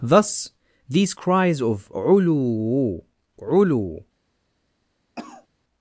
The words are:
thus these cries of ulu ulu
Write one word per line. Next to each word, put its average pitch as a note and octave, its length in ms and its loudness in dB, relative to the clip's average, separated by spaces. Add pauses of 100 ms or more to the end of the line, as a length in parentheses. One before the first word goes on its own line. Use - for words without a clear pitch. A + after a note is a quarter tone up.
thus F3 460 2 (400)
these F3+ 240 0
cries F3+ 480 0
of A2+ 320 -4
ulu B2 1080 0 (420)
ulu A#2 600 0 (1800)